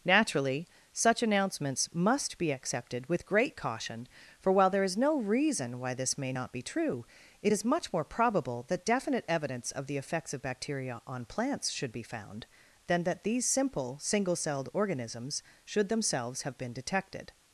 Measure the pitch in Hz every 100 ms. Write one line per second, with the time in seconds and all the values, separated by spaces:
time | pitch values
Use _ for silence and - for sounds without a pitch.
0 | 175 196 226 156 135 135 175 - _ -
1 | 226 233 226 202 196 - 139 131 - 170
2 | 185 277 - - 165 131 - 127 - 123
3 | 131 170 - 208 285 - 139 113 - 117
4 | 123 - - - 190 190 190 196 196 185
5 | 277 311 202 240 311 233 120 123 127 127
6 | 131 - 131 131 123 123 - 320 311 127
7 | - - - - 202 208 226 330 - 170
8 | 147 - 233 202 127 120 123 180 - 254
9 | 320 240 - 165 147 123 - - 139 143
10 | - 165 - 135 135 127 - 139 131 117
11 | - 127 117 - 262 - - - 135 120
12 | 110 117 104 104 - - - _ - 175
13 | 175 165 196 247 - - 269 160 127 143
14 | - 208 185 170 160 139 135 180 202 143
15 | 113 117 127 - - - - 208 208 226
16 | 214 143 120 131 147 127 127 120 - 190
17 | - - - _ _